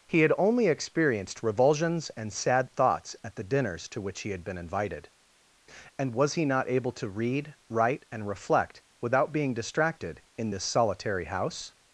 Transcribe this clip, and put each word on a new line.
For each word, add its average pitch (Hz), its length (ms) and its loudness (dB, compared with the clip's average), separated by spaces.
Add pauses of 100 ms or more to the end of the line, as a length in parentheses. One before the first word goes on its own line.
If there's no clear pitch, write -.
He 165 140 4
had 156 140 6
only 220 320 4
experienced 135 760 0
revulsions 147 720 4
and 110 160 -8
sad 127 380 2
thoughts 107 520 2
at - 120 -10
the 113 80 -8
dinners 104 460 -2
to 117 120 -8
which 95 200 -8
he 107 100 -6
had 92 120 -8
been 95 140 -8
invited. 87 540 -6 (880)
And 131 160 -2
was 143 180 2
he 170 100 0
not 131 240 2
able 127 260 0
to - 160 -8
read, 127 440 -4 (160)
write 113 420 0
and 110 160 -8
reflect, 101 540 0 (180)
without 131 320 2
being 143 220 0
distracted, 110 680 -2 (160)
in 113 120 -2
this 98 160 -4
solitary 101 600 0
house? 101 480 -6 (200)